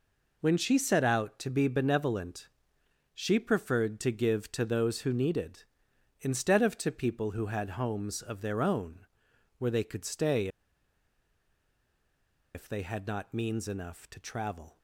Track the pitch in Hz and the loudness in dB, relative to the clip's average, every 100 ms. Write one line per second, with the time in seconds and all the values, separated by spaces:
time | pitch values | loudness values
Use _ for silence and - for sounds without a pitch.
0 | _ _ _ _ 156 170 - 262 - 170 | _ _ _ _ 2 2 4 2 4 4
1 | 127 117 104 - 135 131 139 127 135 147 | 6 4 0 -6 -2 2 2 2 4 2
2 | 147 107 87 - - _ _ _ _ _ | 2 -2 -4 -10 -20 _ _ _ _ _
3 | _ - - 220 - 214 - 120 110 107 | _ -10 2 2 2 -2 2 2 2 0
4 | 131 107 117 110 - - 110 117 117 113 | -2 2 2 2 -2 -4 0 2 2 0
5 | 135 123 139 160 82 - - _ _ _ | -2 0 0 0 -4 -12 -20 _ _ _
6 | _ _ 135 127 - 202 226 - 156 131 | _ _ -4 -2 4 4 4 0 -6 -2
7 | 123 117 110 104 104 110 101 98 123 107 | -2 -2 -4 -2 -2 -2 -4 -4 -2 -2
8 | 104 - - 104 107 104 160 156 85 82 | -4 -8 -10 -6 -2 0 2 0 -4 -14
9 | _ _ _ _ _ _ 123 117 107 107 | _ _ _ _ _ _ 0 0 -2 -8
10 | - - 156 131 95 _ _ _ _ _ | -8 -2 2 2 0 _ _ _ _ _
11 | _ _ _ _ _ _ _ _ _ _ | _ _ _ _ _ _ _ _ _ _
12 | _ _ _ _ _ - - 107 90 110 | _ _ _ _ _ -16 -8 -8 -6 -6
13 | 98 104 - 113 113 110 104 98 87 87 | -6 -8 -6 -4 -2 -2 -4 -6 -8 -12
14 | - - - 117 107 87 76 _ | -20 -18 -10 -6 -6 -6 -14 _